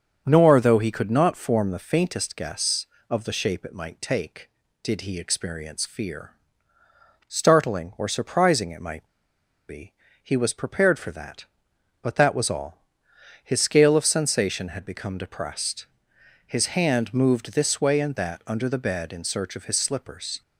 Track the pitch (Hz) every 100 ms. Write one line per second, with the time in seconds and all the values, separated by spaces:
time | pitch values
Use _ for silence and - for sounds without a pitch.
0 | _ _ - 160 165 139 120 113 110 -
1 | 104 123 175 - - 113 101 87 - 160
2 | 180 - - - 78 - - - - _
3 | _ 113 110 - 110 90 - 92 82 -
4 | - 123 78 - - _ _ _ - 107
5 | 101 90 85 - 90 82 78 76 - -
6 | 101 73 - _ _ _ _ _ _ _
7 | _ _ _ - - 160 127 95 85 -
8 | 104 - 113 - 185 135 87 80 85 78
9 | _ _ _ _ _ _ - 73 - _
10 | _ _ - 131 120 - 131 - 196 151
11 | - 82 73 - - _ _ _ _ _
12 | 123 - 143 127 - 78 71 _ _ _
13 | _ _ - - - - - 151 147 151
14 | - 165 147 - 98 - 92 92 87 90
15 | 101 95 92 - 73 - - - - _
16 | _ _ - _ _ 123 - 185 170 123
17 | 110 127 131 123 - - - - 143 147
18 | 147 127 87 85 - 110 127 127 117 90
19 | 82 87 85 107 95 - - - - 135
20 | - - - - _